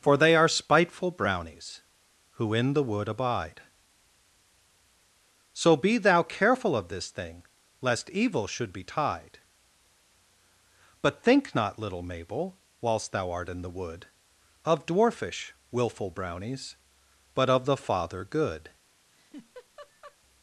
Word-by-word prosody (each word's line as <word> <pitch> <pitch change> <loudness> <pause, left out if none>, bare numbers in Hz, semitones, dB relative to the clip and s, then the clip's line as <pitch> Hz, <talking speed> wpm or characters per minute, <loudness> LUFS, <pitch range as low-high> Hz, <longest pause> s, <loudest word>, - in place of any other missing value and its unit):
"For 145 -1 +6
they 160 +2 +8
are 160 +1 +8
spiteful 165 +3 +3
brownies 95 - -4 0.5
Who 110 -1 -3
in 125 +5 +2
the 150 - +3
wood 105 -5 -3
abide; 110 -6 -3 1.9
So 165 -2 +6
be 210 +8 +3
thou 185 -6 +6
careful 230 +5 +2
of - - -3
this - - -8
thing, 85 0 -12 0.4
Lest 120 -2 -1
evil 225 +7 -1
should - - -6
betide. - - -5 1.7
"But - - +1
think 270 +3 +5
not, 100 0 -1
little 100 -5 -7
Mabel, 90 - -8 0.2
Whilst 110 -2 -2
thou 90 -2 -3
art 90 0 -6
in 90 0 -9
the 90 +1 -10
wood, 85 -2 -11 0.6
Of 165 +1 +1
dwarfish, 235 - 0 0.2
willful 115 -5 -3
brownies, 95 +9 -9 0.6
But 130 0 +2
of 130 +1 +3
the 140 -2 +2
Father 95 -9 -4
good. 155 +10 -3
125 Hz, 120 wpm, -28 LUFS, -, 1.9 s, they